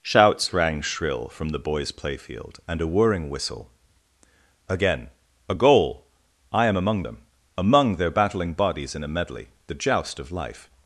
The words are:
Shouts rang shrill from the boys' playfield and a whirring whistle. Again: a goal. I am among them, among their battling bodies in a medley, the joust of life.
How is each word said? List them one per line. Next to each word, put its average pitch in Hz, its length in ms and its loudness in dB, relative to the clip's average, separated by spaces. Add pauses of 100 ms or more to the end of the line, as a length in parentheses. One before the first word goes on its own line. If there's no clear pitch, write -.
Shouts - 480 4
rang 80 300 0
shrill 67 460 -4
from 78 220 -8
the 76 100 -4
boys' 73 320 -4
playfield - 760 -10
and 82 140 -4
a 82 60 -2
whirring 92 420 2
whistle. 65 400 -8 (960)
Again: 87 420 -2 (380)
a 98 60 -4
goal. 95 560 4 (460)
I 117 140 2
am 101 100 2
among 95 260 0
them, 57 220 -10 (340)
among 113 400 4
their 85 140 0
battling 95 420 0
bodies 80 420 -2
in 76 80 -8
a 73 60 -8
medley, 76 400 -6 (180)
the 80 80 -8
joust 101 440 -4
of 69 120 -14
life. 78 380 -10 (160)